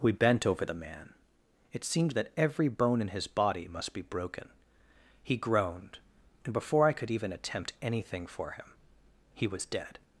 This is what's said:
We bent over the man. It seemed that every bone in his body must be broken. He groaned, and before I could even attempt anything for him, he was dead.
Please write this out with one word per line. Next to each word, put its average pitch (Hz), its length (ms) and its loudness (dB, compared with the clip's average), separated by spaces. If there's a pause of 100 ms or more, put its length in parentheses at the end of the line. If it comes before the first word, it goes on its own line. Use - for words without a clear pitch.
We 117 100 6
bent 113 360 4
over 92 180 2
the 85 80 -6
man. 80 400 -12 (580)
It - 120 -8
seemed 165 280 0
that 117 240 -2
every 156 340 2
bone 120 320 4
in 104 80 -2
his 95 180 -4
body 90 400 2
must 82 260 -8
be 98 80 -6
broken. - 480 -6 (720)
He 127 160 0
groaned, 98 640 0 (440)
and 117 100 -4
before 151 340 4
I 147 60 4
could 117 180 -6
even 107 200 -2
attempt - 420 -6 (100)
anything 110 420 -4
for 80 260 -6
him, - 220 -14 (600)
he - 100 0
was 95 180 -4
dead. - 360 -6 (200)